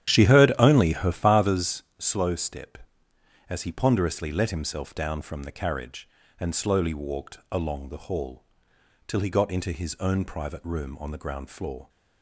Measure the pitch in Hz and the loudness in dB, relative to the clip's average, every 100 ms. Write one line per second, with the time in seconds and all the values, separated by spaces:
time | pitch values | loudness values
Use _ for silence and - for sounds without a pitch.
0 | - - 101 139 139 - 123 147 85 80 | 2 6 8 8 8 8 6 8 4 2
1 | 92 - 104 107 101 92 87 - _ _ | -2 2 4 6 4 0 -2 -8 _ _
2 | - 101 90 87 - - - - - _ | -6 -2 -2 -2 -6 -10 -16 -20 -20 _
3 | _ _ _ _ _ 90 90 - 131 113 | _ _ _ _ _ -8 -8 0 2 4
4 | 85 - 78 78 110 85 76 78 69 - | 2 -2 -4 -2 -2 -4 -6 -8 -10 -6
5 | 78 76 - 76 69 - 90 69 62 - | -6 -6 -8 -12 -12 -6 -6 -6 -8 -16
6 | - _ _ _ 87 - 107 98 85 76 | -20 _ _ _ -6 -4 0 0 0 -4
7 | 71 69 - - _ 92 80 71 67 73 | -6 -8 -10 -20 _ -6 -4 -6 -10 -14
8 | - 87 65 64 _ _ _ _ _ _ | -8 -6 -6 -12 _ _ _ _ _ _
9 | - 104 98 98 101 92 92 76 85 - | -6 -4 0 0 0 -2 -4 -6 -8 -4
10 | 95 95 90 82 73 82 85 82 67 71 | 0 0 -2 -6 -8 -10 -6 -6 -6 -10
11 | 73 73 73 69 67 - 82 65 69 _ | -10 -8 -8 -10 -12 -10 -10 -10 -16 _
12 | _ _ | _ _